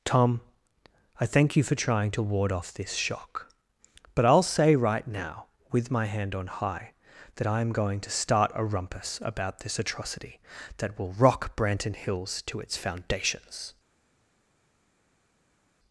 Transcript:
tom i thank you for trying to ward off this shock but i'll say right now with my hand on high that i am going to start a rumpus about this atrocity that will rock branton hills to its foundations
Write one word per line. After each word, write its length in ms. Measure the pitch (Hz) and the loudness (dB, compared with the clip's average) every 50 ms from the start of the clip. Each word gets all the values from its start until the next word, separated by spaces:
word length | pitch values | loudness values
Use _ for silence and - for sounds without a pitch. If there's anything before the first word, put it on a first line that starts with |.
| _ | _
tom 360 | - - 127 123 123 120 120 - _ _ _ _ _ _ _ _ - _ _ _ _ _ - | 4 4 6 6 4 2 -2 -6 _ _ _ _ _ _ _ _ -20 _ _ _ _ _ -4
i 60 | 123 | -4
thank 300 | - - 143 147 143 - | 2 4 4 4 6 4
you 80 | 139 127 | 2 2
for 120 | - 147 | 2 0
trying 360 | - - - 117 107 104 107 | -2 0 0 0 0 0 0
to 120 | 101 - 110 | -2 -2 -2
ward 280 | 104 104 98 101 98 | 0 0 0 0 0
off 240 | 92 90 - - - | 0 -4 -6 -8 -10
this 200 | - 95 - - | -10 -10 -6 -6
shock 580 | - - - - - - _ _ - - _ _ _ _ _ _ _ _ _ _ - - - _ | -4 -4 -4 -6 -8 -14 _ _ -12 -12 _ _ _ _ _ _ _ _ _ _ -20 -20 -4 _
but 100 | - 120 | 4 6
i'll 160 | 117 139 180 | 8 8 6
say 340 | 175 - - - 151 156 156 | 6 4 2 4 6 6 6
right 300 | 131 120 107 107 110 - | 6 4 2 0 0 -4
now 400 | 127 104 98 90 82 - - - _ _ _ _ _ | -6 -6 -6 -6 -8 -10 -14 -16 _ _ _ _ _
with 200 | - 123 120 123 | 0 0 0 2
my 140 | 135 117 110 | 0 0 0
hand 280 | 104 104 107 101 98 98 | 0 -2 -2 -2 -2 -4
on 140 | 95 92 | -6 -6
high 460 | 95 - - 107 98 92 85 110 - _ _ _ - - - - - _ | -6 -6 -4 -4 -4 -4 -6 -10 -14 _ _ _ -20 -20 -20 -20 -20 _
that 120 | - 110 | -4 -2
i 160 | 104 107 113 | 0 0 0
am 100 | 117 113 | 0 0
going 280 | 107 110 104 101 101 101 | 0 0 0 0 0 -4
to 80 | - - | -4 -6
start 420 | - - - - 123 107 107 - - | -6 -6 0 2 4 4 4 2 2
a 100 | - 110 | -2 -2
rumpus 560 | 107 104 92 90 - - 98 - - - - | 0 0 -2 -4 -6 -10 -10 -10 -10 -10 -6
about 380 | - 113 107 - 95 95 - - | -8 -6 -6 -4 -6 -6 -6 -10
this 180 | - 104 - | -10 -8 -6
atrocity 600 | - 107 - - - 110 - - - - - - _ _ - - - - - - | -4 -4 -4 -6 -6 -8 -8 -10 -10 -12 -16 -18 _ _ -20 -18 -16 -16 -16 -6
that 200 | - 113 101 104 | -6 -6 -4 -4
will 140 | - 98 90 | -6 -6 -6
rock 440 | 92 101 127 131 - - - - - | 2 6 6 6 6 4 -6 -8 -2
branton 400 | - 113 101 101 98 - 107 98 | 0 0 0 0 0 -2 -6 -8
hills 460 | - - - 98 90 92 92 - - - | -6 -4 -4 -4 -4 -4 -6 -8 -8 -8
to 160 | - - 104 | -8 -8 -8
its 160 | 107 - - | -8 -8 -8
foundations 960 | - - 101 87 90 90 _ 104 98 - - - - - - - - - - - _ _ _ _ _ _ _ _ _ _ _ _ _ _ _ _ _ _ _ _ _ _ _ _ _ _ _ _ _ _ _ _ _ _ _ _ _ _ _ _ _ _ _ | -6 -4 -6 -6 -6 -6 _ -6 -2 -2 -4 -4 -4 -14 -16 -14 -14 -14 -14 -16 _ _ _ _ _ _ _ _ _ _ _ _ _ _ _ _ _ _ _ _ _ _ _ _ _ _ _ _ _ _ _ _ _ _ _ _ _ _ _ _ _ _ _